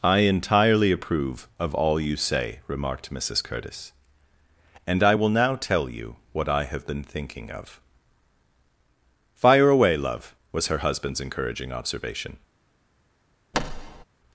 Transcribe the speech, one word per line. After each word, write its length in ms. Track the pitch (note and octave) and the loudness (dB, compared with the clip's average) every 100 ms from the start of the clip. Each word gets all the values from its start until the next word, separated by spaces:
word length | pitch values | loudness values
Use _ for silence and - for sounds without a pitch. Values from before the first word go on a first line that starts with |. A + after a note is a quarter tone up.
"I 160 | F2+ G2 | 4 4
entirely 720 | G2+ F#2+ - G#2 A2+ A2 G#2 | 4 2 2 4 6 4 4
approve 560 | F2 - E2 C2+ B1 - - | 2 0 -2 -2 -6 -16 -6
of 160 | E2+ | -4
all 240 | - D#2 D#2 | 0 0 0
you 180 | D2+ D2 | -2 -4
say," 440 | - C2+ A#1 A1 - | -2 -2 -4 -10 -8
remarked 440 | C#2 C#2 B1+ - | -6 -4 -6 -10
Missus 320 | C2+ - A1+ | -8 -6 -6
Curtis; 500 | - A#1+ - - - _ _ _ _ _ _ _ _ - - | -6 -10 -10 -16 -20 _ _ _ _ _ _ _ _ -14 -2
"and 160 | F2+ | 4
I 100 | G2+ | 4
will 160 | G#2 G#2+ | 4 2
now 280 | A2 B2+ C3 | 2 2 -2
tell 340 | - F2+ C2+ | 0 0 0
you 260 | A1+ A1+ A#1 _ | -8 -12 -14 _
what 160 | D#2 C#2+ | -6 -2
I 160 | C#2+ | -2
have 220 | C#2 D2 - | -2 -8 -6
been 180 | C#2+ | -8
thinking 460 | C#2+ D#2+ C#2 - A1 | -8 -10 -10 -12 -14
of." 280 | G1+ - - _ _ _ _ _ _ _ _ _ _ _ _ _ _ _ _ | -14 -16 -20 _ _ _ _ _ _ _ _ _ _ _ _ _ _ _ _
"Fire 320 | B2 C#3 C#3+ | 6 8 6
away, 300 | C#3 G2+ D#2 | 6 6 4
love," 360 | C2+ A#1 - _ _ | -2 -6 -10 _ _
was 140 | E2 - | -6 -2
her 120 | D#2 | -2
husband's 400 | D2 C#2 C#2+ C2+ | -2 -2 -6 -6
encouraging 540 | C2+ - B1+ A#1+ C2 | -8 -6 -6 -6 -8
observation. 640 | B1 - - A#1 - - - _ _ _ _ _ _ _ _ _ _ _ - - - - - - _ _ | -8 -8 -8 -8 -8 -12 -14 _ _ _ _ _ _ _ _ _ _ _ -6 -4 -10 -12 -18 -20 _ _